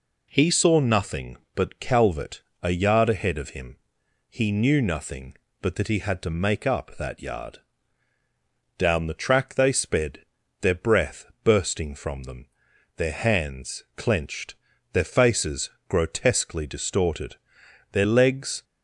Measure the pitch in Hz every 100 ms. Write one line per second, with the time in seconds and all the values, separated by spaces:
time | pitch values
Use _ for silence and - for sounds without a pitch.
0 | _ _ _ - 165 - 175 160 127 110
1 | - 69 64 64 _ - 92 - - 123
2 | 110 76 50 - _ _ 90 90 98 110
3 | 113 101 98 76 69 69 64 - _ _
4 | _ _ _ - 107 101 123 147 110 76
5 | - 67 65 - _ _ 92 - 104 104
6 | 104 90 87 82 101 104 135 104 - -
7 | 69 - 67 58 57 - _ _ _ _
8 | _ _ _ _ _ _ _ - 87 82
9 | 80 - - 131 - - 135 - - 82
10 | 76 - _ _ _ _ 95 90 113 104
11 | 76 - - _ - 104 - - 76 69
12 | 78 69 65 64 65 _ _ _ _ -
13 | 82 76 113 101 73 65 - - _ -
14 | - 95 73 - - - _ _ _ 95
15 | 85 - 123 110 80 69 - _ _ 90
16 | 82 - 127 107 - 82 73 82 - 101
17 | 87 78 69 - _ _ - - _ 101
18 | 104 117 131 135 135 - _ _